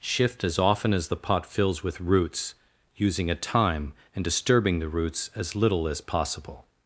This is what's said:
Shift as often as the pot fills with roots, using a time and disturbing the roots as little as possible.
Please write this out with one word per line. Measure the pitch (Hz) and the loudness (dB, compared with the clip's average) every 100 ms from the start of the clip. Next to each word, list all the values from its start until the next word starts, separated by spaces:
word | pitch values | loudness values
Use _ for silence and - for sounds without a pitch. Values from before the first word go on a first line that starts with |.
Shift | - - 123 - | -4 0 0 0
as | 92 85 | -2 2
often | 95 104 113 | 4 4 2
as | 98 82 | 0 0
the | 87 | -6
pot | - 92 | 0 -2
fills | - - 98 85 | 0 -2 0 0
with | 95 78 | -6 -6
roots, | 87 95 85 - - - _ _ _ - | 2 4 2 -4 -10 -12 _ _ _ 0
using | 101 90 85 | 0 2 -2
a | |
time | 85 - 117 101 78 71 - _ | -2 0 2 2 0 -6 -10 _
and | - | -6
disturbing | 85 - - 123 101 85 | -2 -2 4 4 4 0
the | 80 | -2
roots | 82 82 - - | -2 -2 -4 -10
as | - 87 | -8 -6
little | 104 110 92 80 | 0 2 2 -2
as | 73 | -6
possible. | - 85 73 - - 78 _ _ | -4 -2 -2 -6 -12 -18 _ _